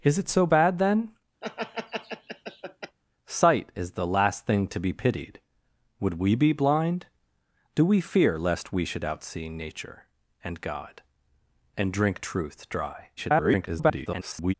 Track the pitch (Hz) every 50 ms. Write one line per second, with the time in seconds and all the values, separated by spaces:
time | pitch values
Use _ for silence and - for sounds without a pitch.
0 | - 147 147 190 185 - - 196 180 165 170 156 160 180 180 170 190 196 208 220
1 | 233 220 _ _ _ _ _ _ - 220 - - 226 - - 226 - - - 220
2 | - - 233 - _ - 220 _ _ 214 - _ - 180 - _ - - _ _
3 | _ _ _ _ _ - - - 180 170 151 107 - - _ 98 90 87 _ -
4 | 90 87 92 98 101 101 - - _ - 107 101 98 98 - 87 85 92 - -
5 | - 127 110 73 - - - - _ _ _ _ _ _ _ _ _ _ _ _
6 | 101 95 85 82 92 98 113 123 151 151 151 147 139 139 147 156 160 170 175 180
7 | - _ _ _ _ _ _ _ _ _ _ _ _ _ _ - 151 180 208 196
8 | 165 - - 202 160 110 82 78 85 90 85 - - - - 92 82 - - -
9 | - 76 78 - - - - 82 80 80 80 80 80 78 - - - - - -
10 | _ _ _ _ _ _ _ _ - 87 85 80 - 87 76 71 - - - -
11 | _ _ _ _ _ _ _ _ _ _ _ _ _ _ _ - 101 95 92 101
12 | 104 101 92 - - - - 95 80 73 - - - _ - 85 78 71 - -
13 | - _ _ - - - 147 160 151 - - 98 - - 85 80 156 156 - -
14 | 65 - - 90 - - - - 82 92 95